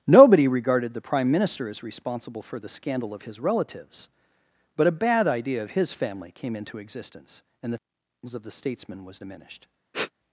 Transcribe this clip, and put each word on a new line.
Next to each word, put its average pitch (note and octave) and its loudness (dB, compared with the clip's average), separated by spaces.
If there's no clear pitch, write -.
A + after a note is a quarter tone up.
Nobody F#3+ 10
regarded B2 0
the A2+ -8
Prime C3 0
Minister D3+ 0
as G#2+ -12
responsible A#2 -10
for - -12
the G2+ -12
scandal B2 -6
of G#2 -14
his G#2+ -14
relatives, D3+ -6
but D#3 4
a F3 6
bad A3 0
idea B2 -2
of G#2 -10
his F#3 -2
family G2 -8
came A#2 -8
into G#2+ -10
existence, G#2 -16
and A#2+ -6
the A#2 -6
of A#2 -10
the A2 -14
statesman G#2 -10
was F#2+ -18
diminished. F#2+ -18